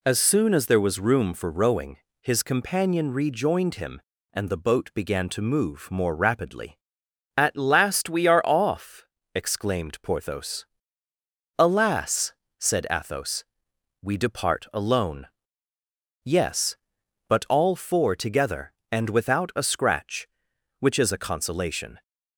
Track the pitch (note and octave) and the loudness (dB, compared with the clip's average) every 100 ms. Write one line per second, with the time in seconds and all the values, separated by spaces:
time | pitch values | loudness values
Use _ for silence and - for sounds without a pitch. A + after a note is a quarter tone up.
0 | C3 B2 - G3+ A3 F3 A#2+ A2+ G2+ F#2+ | 2 2 4 4 4 2 4 4 4 0
1 | G2+ C3+ G2 E2+ F2 D#2+ A2+ G2+ C#2 C#2 | 2 2 2 -2 -6 0 0 0 -6 -14
2 | _ _ - A#2 - B2+ - F#3 F#3+ E3+ | _ _ -2 -2 0 -4 -2 -2 0 0
3 | D3+ B2+ D3 A#2 C#3+ F3+ F#3 G2+ D2 C2 | -2 -2 -4 -2 0 2 0 -4 -10 -12
4 | _ _ _ - G2 F2+ A#2 B2 - - | _ _ _ -6 -4 -2 2 2 0 -8
5 | F2+ F#2+ F2+ - G#2+ D3+ F#2 C#2+ - F#2 | -2 -2 -2 -4 -2 0 -2 -6 -8 -2
6 | F2+ D#2 G#2 A#2 D#2 B1+ A1+ _ _ _ | -2 2 0 0 -8 -10 -14 _ _ _
7 | _ _ _ - D3+ - C3+ D#3 G3+ F#3+ | _ _ _ 0 0 0 4 4 4 -2
8 | - E3 E3+ E3+ - D#3 G3 G2+ - - | -2 2 4 4 4 2 2 -2 -10 -20
9 | _ _ _ - - - G#2 F#2 D#2+ - | _ _ _ -6 -4 -4 -2 -2 -4 -10
10 | - D#2+ - C#2+ - - - _ _ _ | -4 -4 -2 -8 -8 -10 -12 _ _ _
11 | _ _ _ _ _ - E3+ G3 A3 A#2+ | _ _ _ _ _ 2 4 4 2 0
12 | - - - _ _ _ - G2 - E2+ | -2 -4 -6 _ _ _ -2 -2 -2 -4
13 | - C#2+ C#2 - - _ _ _ _ _ | -4 -10 -6 -10 -10 _ _ _ _ _
14 | F#2+ G2+ F#2+ - F#2 D#2+ - G#2+ G#2 B2 | -6 -2 -2 0 -2 -2 -4 -6 0 2
15 | F#2 C#2+ C#2 _ _ _ _ _ _ _ | 0 -6 -16 _ _ _ _ _ _ _
16 | _ _ B2+ E3+ C#3 - - - _ _ | _ _ 0 0 0 -2 -6 -8 _ _
17 | _ _ _ A2+ - C#3 F3+ F3+ - F3+ | _ _ _ -2 2 2 2 0 0 2
18 | B2+ F2+ A#2 B2 C3+ D2+ C#2 _ _ A2+ | 2 0 -2 0 0 -4 -10 _ _ -4
19 | A2 G#2+ A#2+ C#3 F3+ - C3 - B2 D2+ | 2 0 2 -2 -2 -4 -4 0 0 0
20 | - - - _ _ _ _ _ C3+ C3 | -4 -12 -12 _ _ _ _ _ 0 2
21 | A2 F#2+ - E2 - F2 F2 - - - | 0 0 -6 -6 -4 -4 -4 -6 -12 -18
22 | _ _ _ | _ _ _